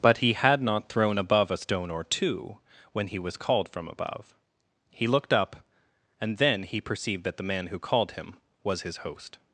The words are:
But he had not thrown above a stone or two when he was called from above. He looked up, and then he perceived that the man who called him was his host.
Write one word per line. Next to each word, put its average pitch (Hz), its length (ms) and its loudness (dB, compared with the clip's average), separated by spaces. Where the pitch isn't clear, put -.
But 117 180 6
he 120 140 2
had 135 300 4
not 107 260 0
thrown 107 300 2
above 101 320 4
a 92 80 0
stone 90 320 -4
or 82 140 -4
two - 540 -4
when 104 160 -4
he 98 100 -8
was 90 180 -6
called 110 320 0
from 82 200 -8
above. - 460 -10
He - 200 -2
looked 139 260 2
up, 101 220 2
and 110 180 -4
then 120 260 2
he 107 160 -6
perceived 101 440 -4
that 90 140 -4
the 98 60 -8
man 95 240 -4
who 87 100 -8
called 113 340 0
him - 240 -12
was 95 180 -2
his 87 160 -8
host. - 400 -12